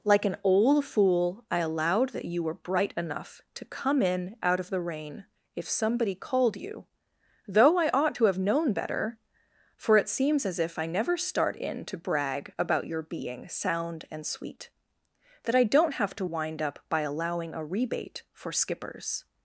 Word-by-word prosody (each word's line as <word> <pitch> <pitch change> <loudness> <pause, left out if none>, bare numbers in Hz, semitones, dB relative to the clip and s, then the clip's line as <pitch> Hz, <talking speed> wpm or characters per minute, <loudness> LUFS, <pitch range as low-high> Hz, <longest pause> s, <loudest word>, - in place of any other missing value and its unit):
Like 205 0 +5
an 195 - 0
old 220 +10 +5
fool, 190 -2 +2
I - - +2
allowed 165 +9 +1
that - - -7
you 175 0 -3
were 160 -1 -3
bright 190 +1 -1
enough 170 -3 -6
to - - -10
come 275 +1 0
in 180 +2 -1
out 180 0 +3
of 185 0 -7
the 190 - 0
rain 155 +1 -7 0.3
if 170 - -6
somebody 225 -2 +1
called 245 +2 +1
you, 425 +3 -10 0.6
though 230 - +7
I 330 -3 +3
ought 295 +3 +3
to 230 - +3
have 190 -3 +3
known 250 +10 +2
better, 220 +2 -3 0.6
for 215 -1 +5
it 210 - +3
seems 280 -1 +2
as 185 -2 -2
if 165 -1 -2
I 160 - -1
never 215 - 0
start 365 +1 0
in - - -6
to 195 - -6
brag 145 -4 -2
about - - 0
your 160 -1 -4
being 155 -3 -8
sound 165 -1 -3
and 155 -1 -9
sweet - - -7 0.8
that 230 - 0
I 255 - +8
don't 290 +6 +4
have 200 -4 -1
to 195 - -3
wind 160 -3 -3
up 145 -2 -3
by 160 -1 +1
allowing 165 +3 -3
a 160 - -5
rebate 205 +11 -4
for - - -9
skippers. - - -2
190 Hz, 180 wpm, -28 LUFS, 165-235 Hz, 0.8 s, I